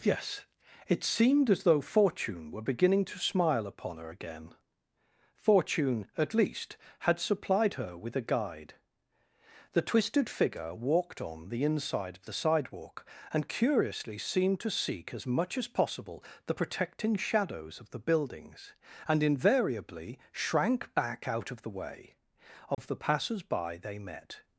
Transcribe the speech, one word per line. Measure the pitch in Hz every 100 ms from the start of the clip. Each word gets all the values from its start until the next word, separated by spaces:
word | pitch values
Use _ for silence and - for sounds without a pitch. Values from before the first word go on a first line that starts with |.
Yes, | 214 - - - - _ _ - -
it | -
seemed | - - 233 285 247
as | 185
though | 180 151
fortune | - 214 196 - - 87 117
were | 95
beginning | 113 120 180 196 190
to | 180
smile | - 185 170 127 101
upon | - 95 82
her | 82
again | 85 87 80 104 - _ _ _ _ _ _ _
fortune, | _ - 202 - - 139 117 101 -
at | 156
least, | 220 165 - - - - _
had | - 170
supplied | - 208 - 190 220 -
her | 98 87
with | 113 135
a | 113
guide. | 127 101 78 78 - _ _ _ _ _ _ _ - -
The | 175
twisted | - 226 - 285 240
figure | - 143 85 82 95
walked | 123 165 - -
on | 87 80 85
the | 117
inside | 147 156 - 117 92 87
of | -
the |
sidewalk, | - 160 160 135 90 80 - - - -
and | 156 147
curiously | - 247 277 123 - - 104
seemed | - 185 185 190
to | 220
seek | - - 98 -
as | 113 127
much | 127 180 262
as | -
possible | - 147 - 101 85 - - -
the |
protecting | 160 165 - 185 - 220 208
shadows | - 214 180 87 78 -
of | 110
the | 110
buildings, | 131 160 139 78 - - - _ - - -
and | 156
invariably | 151 139 165 262 185 113 - 85 87 131 -
shrank | - - 156 180 254 -
back | - 120 117 -
out | 117 -
of | 123
the | 113
way | 95 80 - - _ _ _ - - -
of | 139 -
the | 131
passers | - 151 - 220
by | - 98 85 87
they | 104 104
met. | 98 78 _ - _